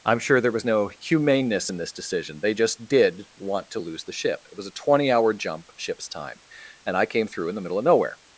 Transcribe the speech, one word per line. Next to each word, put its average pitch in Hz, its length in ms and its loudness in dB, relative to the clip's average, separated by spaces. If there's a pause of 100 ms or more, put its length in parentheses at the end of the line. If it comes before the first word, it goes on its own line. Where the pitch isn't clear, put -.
I'm 117 160 4
sure 127 220 4
there 120 100 2
was 110 140 -4
no 107 240 2 (100)
humaneness 135 680 2
in 92 100 -6
this 82 140 -6
decision. 78 500 -6
They 104 120 0
just 113 340 0
did 101 400 4 (100)
want 98 340 -6
to 113 80 -6
lose 82 260 -10
the 90 80 -12
ship. - 380 -4
It - 40 -20
was 98 120 -12
a 95 40 -12
twenty 143 400 2
hour 113 220 4
jump, 85 420 -8
ship's - 320 -8
time, 73 340 -12 (440)
and 92 100 -2
I 98 100 4
came 110 220 -2
through 85 220 -6
in 95 60 -6
the 107 60 -6
middle 90 180 -4
of 120 60 -4
nowhere. 120 340 2 (180)